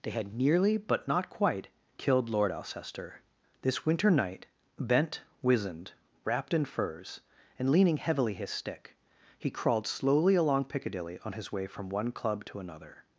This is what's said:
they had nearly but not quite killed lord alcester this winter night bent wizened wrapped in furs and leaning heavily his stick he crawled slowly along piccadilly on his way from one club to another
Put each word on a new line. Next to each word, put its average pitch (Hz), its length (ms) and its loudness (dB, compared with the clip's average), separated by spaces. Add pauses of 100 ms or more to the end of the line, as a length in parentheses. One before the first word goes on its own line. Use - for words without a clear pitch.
they 127 80 -4
had 101 240 -4
nearly 175 440 4
but 131 300 -2
not 160 220 0
quite 120 380 0 (300)
killed 131 320 2
lord 104 220 2
alcester 85 720 -10 (400)
this - 240 -2
winter 165 240 4
night 101 360 2 (320)
bent 131 440 2 (200)
wizened 101 500 0 (320)
wrapped 123 300 -2
in 156 120 2
furs 90 540 -6 (380)
and 131 120 0
leaning 165 280 6
heavily 131 360 0
his 95 160 -6
stick - 460 -10 (420)
he 139 120 -4
crawled 113 380 0
slowly 156 480 2
along 139 300 2
piccadilly 92 580 -6
on 101 100 -6
his 104 180 -8
way 95 140 -2
from 95 240 -8
one 110 220 -2
club 104 340 -4
to - 140 -10
another 80 440 -14 (160)